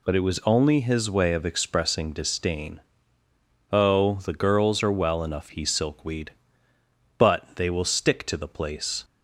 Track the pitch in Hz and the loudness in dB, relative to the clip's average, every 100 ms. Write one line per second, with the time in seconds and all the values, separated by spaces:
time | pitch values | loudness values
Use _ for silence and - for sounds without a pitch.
0 | - 95 92 87 - 117 143 151 120 120 | 0 0 0 0 2 4 4 2 0 -2
1 | 110 98 87 85 85 - - 87 82 - | 0 2 2 2 -2 -4 -2 -2 -2 -4
2 | 80 76 78 - 95 78 78 82 _ _ | -6 -6 -6 -4 -4 -4 -10 -14 _ _
3 | _ _ _ _ _ _ _ 104 101 98 | _ _ _ _ _ _ _ 2 4 4
4 | 98 101 95 80 98 104 107 107 104 101 | 2 0 -6 -2 2 2 2 2 0 0
5 | 82 82 80 73 - - 76 - 78 73 | 0 0 -4 -6 -8 -8 -4 -4 -4 -6
6 | 80 78 76 _ _ _ _ _ _ _ | -8 -8 -10 _ _ _ _ _ _ _
7 | _ _ 110 87 - - 90 87 90 - | _ _ 4 4 -6 -4 -2 0 -2 0
8 | - 139 - 80 80 - 76 76 - - | 0 -2 -6 -8 -8 -8 -8 -6 -8 -8
9 | - _ | -12 _